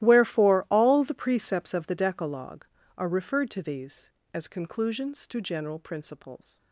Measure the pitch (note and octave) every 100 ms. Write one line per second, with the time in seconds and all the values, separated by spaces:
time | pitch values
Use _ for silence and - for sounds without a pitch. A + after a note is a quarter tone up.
0 | A3 A#3+ A#3 - G3+ F#3+ - G#3 A#3+ C#4+
1 | C4+ - B3+ B3 - F3+ - F3+ D#3+ F3
2 | F#3+ F3+ D#3+ C#3 B2+ - _ _ _ -
3 | F3+ F#3 - C#4 C#4 G3 D#3 C#3 C3+ -
4 | - _ _ E3 - F#3 E3+ - A3+ A3+
5 | C#4 C#4+ - A#3+ G3 E3 D3+ D#3+ - D#3+
6 | - D3 - B2 - - _